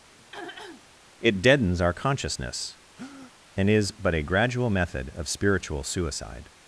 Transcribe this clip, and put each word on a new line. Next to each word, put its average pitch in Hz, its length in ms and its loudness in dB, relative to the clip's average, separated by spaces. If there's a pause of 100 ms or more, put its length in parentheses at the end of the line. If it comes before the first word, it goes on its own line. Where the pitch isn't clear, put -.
(1200)
It 98 200 2
deadens 98 400 4
our 87 140 2
consciousness, - 840 -6 (800)
and 98 140 2
is 107 200 4
but - 240 0
a 80 80 2
gradual 120 460 2
method 85 460 -2
of 80 140 -8
spiritual 90 540 0
suicide. 64 680 -6 (200)